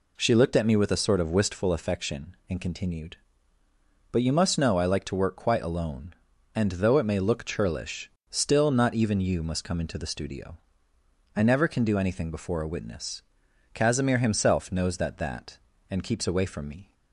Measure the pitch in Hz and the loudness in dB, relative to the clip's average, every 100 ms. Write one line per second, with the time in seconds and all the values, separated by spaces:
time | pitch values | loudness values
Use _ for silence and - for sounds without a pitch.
0 | _ - - 117 135 135 110 107 101 90 | _ -4 4 6 6 4 4 4 4 2
1 | - 98 80 90 101 - 95 82 - 87 | 2 2 2 2 0 -2 -2 0 -2 -4
2 | - 73 76 - _ 90 90 82 92 82 | -6 -8 -12 -20 _ -6 -4 -4 -6 -6
3 | 82 - _ _ _ _ _ _ _ _ | -10 -18 _ _ _ _ _ _ _ _
4 | _ 120 123 147 190 - 135 90 90 98 | _ 0 2 2 2 2 2 2 2 0
5 | - 95 95 - - 117 80 85 82 65 | -2 -2 -2 -2 -2 0 -2 -4 -4 -8
6 | 82 _ _ _ _ 110 104 87 107 147 | -14 _ _ _ _ -2 -2 2 2 4
7 | 107 101 95 117 - - 98 73 - - | 2 0 0 -2 -4 -2 -2 -2 -8 -12
8 | - _ _ - - 143 151 127 120 113 | -16 _ _ -6 0 2 4 2 2 2
9 | 110 101 92 87 80 78 - 85 82 78 | 0 2 0 0 -2 -6 -4 -4 -4 -6
10 | 80 - 73 69 - 87 _ _ _ _ | -8 -8 -8 -10 -14 -18 _ _ _ _
11 | _ _ _ 107 110 135 127 - 110 101 | _ _ _ 0 2 4 2 0 2 2
12 | 95 - 82 78 - 85 78 80 57 76 | 0 -2 -6 -6 -4 -4 -4 -6 -10 -12
13 | - - _ _ _ _ _ - 113 123 | -12 -12 _ _ _ _ _ 0 2 2
14 | 135 127 123 101 120 78 - 92 92 87 | 2 2 2 2 4 2 0 -2 -2 -2
15 | 82 - 78 58 - - _ _ _ 95 | -6 -4 -6 -6 -14 -20 _ _ _ -6
16 | - 110 - 90 92 - 73 76 - _ | -4 -4 -2 -2 -2 -6 -10 -14 -20 _
17 | _ | _